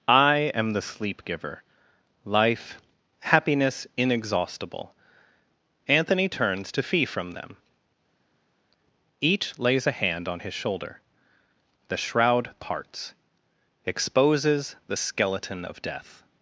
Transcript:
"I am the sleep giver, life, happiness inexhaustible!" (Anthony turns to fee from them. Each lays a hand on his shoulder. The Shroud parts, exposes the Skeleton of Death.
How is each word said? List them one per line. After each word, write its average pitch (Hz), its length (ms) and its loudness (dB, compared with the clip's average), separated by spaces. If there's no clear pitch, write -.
"I 143 480 6
am 110 180 0
the 101 80 0
sleep - 440 -8
giver, 80 380 -8
life, 110 560 0
happiness 139 680 2
inexhaustible!" 107 1000 -2
(Anthony 175 400 4
turns 98 460 -2
to 139 100 -2
fee 160 220 0
from 90 280 -6
them. - 260 -14
Each 185 380 0
lays 123 280 2
a 135 100 0
hand 87 300 -2
on 87 140 -6
his 95 140 -8
shoulder. - 460 -6
The - 80 -4
Shroud 120 640 2
parts, - 540 -10
exposes 143 920 0
the 101 100 -4
Skeleton 95 720 -4
of - 180 -12
Death. - 400 -8